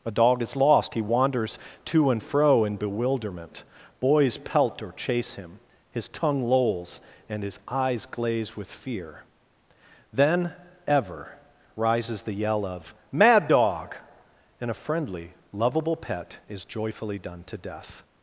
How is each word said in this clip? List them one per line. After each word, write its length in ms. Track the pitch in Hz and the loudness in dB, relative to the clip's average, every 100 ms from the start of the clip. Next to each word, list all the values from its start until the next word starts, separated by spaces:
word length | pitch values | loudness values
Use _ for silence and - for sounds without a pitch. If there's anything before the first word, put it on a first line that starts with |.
A 60 | 117 | -2
dog 300 | 107 117 127 | 4 4 4
is 140 | 117 | -2
lost. 380 | 139 143 135 - | 2 6 6 4
He 80 | 117 | -4
wanders 560 | 107 120 135 131 110 - - - | 0 2 2 2 -4 -8 -16 -16
to 240 | - 160 143 | 0 2 4
and 120 | 117 | 2
fro 420 | - 147 151 127 | 0 2 6 4
in 140 | 107 101 | 4 -2
bewilderment. 840 | 107 101 123 135 107 90 85 - - - - _ | -4 -2 -2 -2 -4 -8 -12 -16 -20 -20 -20 _
Boys 380 | 131 151 135 - | 2 4 4 0
pelt 440 | - 156 123 - | -2 2 2 -2
or 100 | 101 | -12
chase 440 | - - 120 120 | -6 -2 -2 -2
him. 240 | - 87 95 _ _ _ | -10 -14 -18 _ _ _
His 180 | 120 - | -8 -8
tongue 340 | - 156 143 | -2 0 0
lolls 580 | 120 131 123 92 87 - - - - | 2 4 4 0 -6 -14 -18 -20 -8
and 140 | 107 | -6
his 160 | 101 - - | -6 -8 -6
eyes 380 | 131 131 123 | -2 0 -2
glaze 520 | - - 117 113 107 - | -6 -4 -2 -2 -4 -8
with 140 | 98 | -12
fear. 520 | - 135 107 80 76 - _ _ _ _ _ _ - _ | -12 -8 -8 -10 -16 -20 _ _ _ _ _ _ -20 _
Then, 420 | 110 147 175 175 - - - - | 2 4 4 -2 -8 -20 -12 0
ever, 500 | 147 95 78 - - - _ _ - | 0 0 -12 -14 -18 -20 _ _ -2
rises 460 | 113 117 110 110 | 2 2 0 -6
the 100 | - | -4
yell 320 | 101 107 107 | -2 0 0
of 300 | 98 90 - - _ | -2 -8 -12 -20 _
"Mad 380 | 147 226 220 147 | 2 6 6 6
Dog!" 500 | 139 110 82 80 - - - _ _ _ _ | 4 4 0 -8 -14 -18 -20 _ _ _ _
And 100 | 120 | -6
a 40 | |
friendly, 580 | 110 - 160 135 90 85 - _ | -6 -4 -2 -2 -6 -10 -16 _
lovable 440 | 101 117 156 156 | 0 2 2 0
pet 440 | 160 - 90 85 - - | -4 -4 -6 -6 -16 -12
is 160 | 98 | -12
joyfully 560 | - 113 110 - 107 101 | -8 -6 -6 -4 -6 -6
done 240 | 92 87 | -8 -12
to 120 | 87 98 | -12 -12
death. 480 | 95 80 - - _ _ | -10 -12 -14 -20 _ _